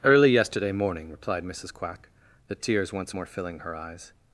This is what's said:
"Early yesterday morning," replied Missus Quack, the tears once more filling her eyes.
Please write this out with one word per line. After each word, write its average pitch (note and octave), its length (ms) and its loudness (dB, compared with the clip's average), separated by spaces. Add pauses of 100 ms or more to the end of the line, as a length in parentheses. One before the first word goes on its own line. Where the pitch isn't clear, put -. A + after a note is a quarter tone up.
"Early C#3 280 8
yesterday G#2+ 400 2
morning," F2 420 -2
replied F2 320 -6
Missus - 300 -12
Quack, - 360 -12 (380)
the G#2 80 -8
tears G2+ 380 -2
once F#2+ 240 -6
more F#2 120 -6
filling F2 360 -10
her E2 160 -10
eyes. E2 340 -14 (240)